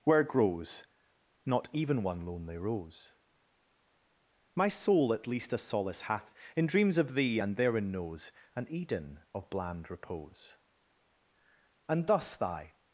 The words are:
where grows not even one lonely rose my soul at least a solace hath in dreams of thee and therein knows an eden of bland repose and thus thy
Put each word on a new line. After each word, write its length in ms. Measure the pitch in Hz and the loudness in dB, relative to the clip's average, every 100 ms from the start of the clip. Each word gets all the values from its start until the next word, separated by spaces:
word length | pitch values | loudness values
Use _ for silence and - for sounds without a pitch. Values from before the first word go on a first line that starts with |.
where 200 | - 156 | 6 4
grows 600 | 151 - 104 85 82 - - _ _ _ _ _ | 4 4 2 2 -4 -6 -6 _ _ _ _ _
not 220 | - 123 - | -2 0 0
even 300 | 151 147 135 | -4 0 0
one 240 | 95 87 | -2 -4
lonely 320 | 87 87 82 85 | -8 -8 -8 -6
rose 560 | 98 113 80 - - _ _ _ _ _ _ _ _ _ _ _ _ _ _ | -4 -6 -8 -14 -14 _ _ _ _ _ _ _ _ _ _ _ _ _ _
my 120 | - 202 | 0 2
soul 460 | - - 185 131 | 4 6 6 6
at 140 | 110 120 | 2 0
least 260 | 123 - | -2 0
a 60 | 120 | 0
solace 440 | - 107 95 87 | 0 0 0 -4
hath 300 | - 107 - - - | -2 -4 -4 -20 -6
in 100 | - | 0
dreams 320 | 160 185 202 170 | 2 4 4 4
of 160 | 139 | 2
thee 260 | 131 131 110 | 2 2 2
and 200 | 101 101 | 0 2
therein 340 | 123 113 98 | 2 2 0
knows 400 | 95 85 82 - - - - | -4 -6 -6 -8 -8 -12 -10
an 100 | 120 | -6
eden 520 | 165 175 98 71 73 _ | -8 -4 -6 -6 -16 _
of 160 | 101 - | -12 -6
bland 400 | 95 90 85 82 | -6 -4 -8 -10
repose 680 | 87 - 87 73 - - - _ _ _ _ _ _ _ _ _ _ _ _ - | -14 -10 -10 -10 -14 -14 -16 _ _ _ _ _ _ _ _ _ _ _ _ -2
and 180 | 160 170 | 0 2
thus 300 | 202 - - | 2 2 -2
thy 380 | 95 80 76 _ _ | -4 -4 -12 _ _